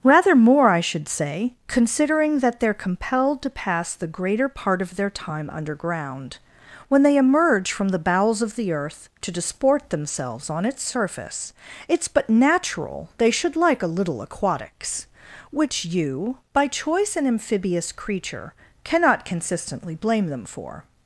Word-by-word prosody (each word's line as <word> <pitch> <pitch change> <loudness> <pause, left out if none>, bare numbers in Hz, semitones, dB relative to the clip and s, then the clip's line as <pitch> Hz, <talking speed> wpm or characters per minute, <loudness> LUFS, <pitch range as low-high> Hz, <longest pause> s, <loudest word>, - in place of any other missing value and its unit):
Rather 340 +8 +8
more 250 +1 +8
I 170 -4 +4
should 170 -2 -3
say, 165 +11 -3 0.2
considering 300 +5 +2
that 240 -2 +1
they're 220 -3 +2
compelled 255 +9 -1
to 275 - -3
pass 170 -8 -3
the 175 - -7
greater 195 +11 -1
part 195 -7 -2
of 185 -1 -7
their 200 +1 -2
time 155 -6 -8
underground. 150 -4 -7 0.5
When 275 0 +6
they 285 -1 +6
emerge 265 - +4
from 200 -2 -2
the 185 -1 -1
bowels 195 +7 +2
of 225 -2 -3
the 225 -7 -3
earth 150 -1 -6
to 200 - -6
disport 270 +12 0
themselves 145 -6 -5
on 160 +5 -3
its 265 +2 -3
surface, 225 -7 -5 0.3
it's 340 - +1
but 290 - 0
natural 290 +11 +2
they 230 -2 +4
should 325 +7 0
like 325 - +3
a - - +1
little 175 +1 -3
aquatics; - - -4 0.5
which 305 - -1
you, 175 - -3
by 280 0 +3
choice, 370 +9 -1
an 310 -5 0
amphibious 200 -7 -2
creature, 195 -5 -8 0.3
cannot 330 0 +3
consistently 170 -1 -6
blame 215 +2 -1
them 135 -4 -8
for. - - -13
210 Hz, 155 wpm, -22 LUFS, 170-275 Hz, 0.5 s, Rather